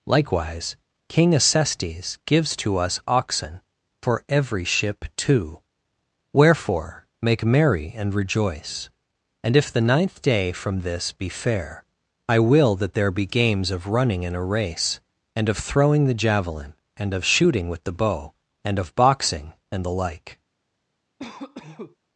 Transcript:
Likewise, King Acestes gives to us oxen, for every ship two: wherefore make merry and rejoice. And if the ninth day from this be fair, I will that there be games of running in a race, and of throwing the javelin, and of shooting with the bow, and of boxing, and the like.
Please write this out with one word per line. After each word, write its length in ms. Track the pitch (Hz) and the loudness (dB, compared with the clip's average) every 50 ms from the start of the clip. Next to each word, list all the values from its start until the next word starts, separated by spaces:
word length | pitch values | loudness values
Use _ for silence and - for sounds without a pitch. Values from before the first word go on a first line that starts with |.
| _ | _
Likewise, 680 | - 117 151 147 - 98 87 80 80 80 85 - - - _ _ _ _ _ _ _ | 2 0 0 2 0 -2 -2 -2 -4 -8 -10 -10 -10 -12 _ _ _ _ _ _ _
King 240 | - 156 165 175 170 | 2 4 4 6 4
Acestes 840 | 131 - - - 156 151 - - - - 85 82 87 98 - - _ _ | 4 4 2 2 2 0 0 -4 -6 -6 -8 -8 -10 -12 -12 -12 _ _
gives 300 | - 147 160 160 147 - | 2 2 2 2 0 -6
to 200 | - - 110 98 | -4 -2 -2 0
us 220 | 90 87 90 - - _ | 0 0 -2 -4 -6 _
oxen, 540 | - 123 127 - - - - - 78 80 90 _ _ _ _ _ _ _ _ | 0 0 0 0 -2 -6 -6 -6 -8 -12 -16 _ _ _ _ _ _ _ _
for 220 | - 123 117 - _ | -2 -2 -2 -2 _
every 380 | - 139 143 139 123 110 95 87 | 0 0 0 0 0 -4 -4 -2
ship 400 | - - - - 101 104 _ - - _ | -2 -2 -2 -2 -2 -4 _ -10 -10 _
two: 440 | - - - 143 120 85 78 80 - _ _ _ _ _ _ _ _ _ _ _ _ _ _ - | -4 2 2 2 2 2 -2 -10 -18 _ _ _ _ _ _ _ _ _ _ _ _ _ _ 4
wherefore 720 | 135 147 165 165 - - - 95 80 80 82 - - _ _ _ _ | 6 6 6 6 4 0 -2 -2 -2 -4 -8 -14 -18 _ _ _ _
make 240 | - 117 117 - 113 | 0 0 0 2 2
merry 480 | 113 120 143 160 151 104 80 76 95 117 | 2 4 4 4 4 2 0 -2 -8 -8
and 200 | 110 104 101 95 | -6 -4 -2 -2
rejoice. 760 | 104 98 92 - 113 107 95 82 80 - - - - - - _ _ _ _ _ _ _ _ _ _ - | -2 -2 0 0 0 0 0 -2 -6 -12 -12 -12 -12 -14 -16 _ _ _ _ _ _ _ _ _ _ -4
And 120 | 113 123 | 2 2
if 160 | 147 139 - | 2 2 2
the 100 | - 120 | -2 0
ninth 420 | 113 117 127 151 190 190 - - - | 2 2 2 2 0 -2 -4 -4 -2
day 280 | 143 120 104 95 90 | 0 0 2 0 -2
from 300 | 90 - - 104 98 95 | -4 -4 -6 -4 -4 -4
this 300 | 85 87 85 85 - - | -4 -4 -6 -6 -6 -8
be 180 | - _ 95 87 | -8 _ -8 -8
fair, 540 | - - - 123 113 98 82 80 82 - _ _ _ _ _ _ _ _ _ | -8 -4 -4 -2 -2 -2 -6 -8 -14 -18 _ _ _ _ _ _ _ _ _
I 120 | - 117 113 | 2 2 4
will 360 | 113 113 139 156 147 113 101 | 6 6 6 6 6 4 2
that 180 | 92 104 90 _ | 0 -2 -4 _
there 160 | 113 101 101 | 0 0 0
be 160 | 90 104 98 | 0 -2 -4
games 420 | 92 - 120 120 117 104 95 92 - | -2 0 0 2 2 2 0 -2 -2
of 200 | 98 90 87 98 | -4 -6 -4 -2
running 340 | 107 120 135 123 95 90 90 | 0 0 2 0 0 -2 -4
in 100 | 87 110 | -4 -4
a 100 | - 92 | -4 -4
race, 560 | 92 101 113 107 87 80 - - - - - _ _ _ _ _ _ _ | -2 -2 -2 -2 -4 -4 -6 -6 -6 -6 -8 _ _ _ _ _ _ _
and 120 | 113 107 110 | -2 0 0
of 80 | 104 | 0
throwing 500 | - - - - 139 143 147 147 151 143 | -2 -6 -2 2 2 4 4 4 4 4
the 120 | 131 123 107 | 2 0 0
javelin, 540 | 113 113 104 104 92 85 80 76 71 71 - _ _ _ _ | 0 2 2 0 0 -2 -6 -8 -10 -12 -18 _ _ _ _
and 160 | - 104 101 95 | -6 -6 -4 -4
of 120 | 92 - | -2 -2
shooting 440 | - - - 170 180 135 101 85 87 | 0 2 4 4 2 2 0 -2 -4
with 140 | 85 80 _ | -6 -6 _
the 80 | 98 | -8
bow, 420 | 85 87 110 110 92 76 71 76 _ _ _ _ _ _ | -2 0 0 0 0 -2 -6 -14 _ _ _ _ _ _
and 160 | _ 104 101 95 | _ -4 -2 -2
of 160 | 92 - _ | -4 -4 _
boxing, 580 | - 123 131 135 - - - 92 82 76 82 - _ _ _ | 4 6 6 4 4 -2 -4 -4 -6 -10 -14 -18 _ _ _
and 120 | 104 95 90 | -6 -4 -4
the 60 | 90 | -2
like. 480 | 90 92 92 87 82 82 _ - - _ _ _ _ _ _ _ _ _ _ _ _ _ _ _ _ _ 262 233 - - 269 - _ 269 - 151 151 - 196 147 _ _ _ _ _ | -2 -2 -2 -4 -6 -10 _ -20 -20 _ _ _ _ _ _ _ _ _ _ _ _ _ _ _ _ _ -16 -16 -14 -16 -16 -16 _ -18 -18 -18 -16 -16 -18 -18 _ _ _ _ _